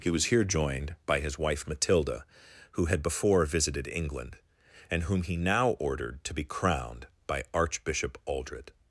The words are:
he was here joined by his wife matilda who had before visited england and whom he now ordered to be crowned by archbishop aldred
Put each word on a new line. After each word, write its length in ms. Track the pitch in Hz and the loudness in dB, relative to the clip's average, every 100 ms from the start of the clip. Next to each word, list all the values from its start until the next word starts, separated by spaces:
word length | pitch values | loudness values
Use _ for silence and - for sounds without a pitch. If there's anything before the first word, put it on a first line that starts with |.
he 80 | 87 | 2
was 160 | 82 | 2
here 180 | - 117 | 4 4
joined 520 | 98 95 73 67 73 - | 4 2 2 -2 -6 -8
by 140 | - 73 | 0 0
his 180 | 73 69 | 0 -2
wife 300 | 78 73 - | -2 -2 -4
matilda 580 | - - 90 71 58 - - - - - | -2 4 4 4 -4 -10 -20 -20 -20 -8
who 140 | - | -2
had 180 | 85 87 | 2 2
before 420 | 82 - 107 95 | 0 0 4 4
visited 420 | 76 80 - 69 67 | 4 2 0 -2 -6
england 500 | 87 76 69 60 - _ _ _ - - | -6 -4 -6 -10 -16 _ _ _ -20 -4
and 140 | 85 | -4
whom 200 | 78 95 | 0 0
he 140 | 87 82 | 0 -2
now 340 | 90 110 123 | 2 2 2
ordered 520 | - 73 65 60 64 | 2 -2 -2 -6 -8
to 100 | - | -8
be 100 | 78 | -6
crowned 640 | - - 95 71 58 58 - _ - | -6 0 0 0 -4 -12 -16 _ -6
by 160 | 71 - | -6 -2
archbishop 640 | 85 82 - - 76 65 - | 0 0 0 -4 -4 -4 -6
aldred 460 | - 69 69 62 - _ _ | -6 -4 -6 -12 -14 _ _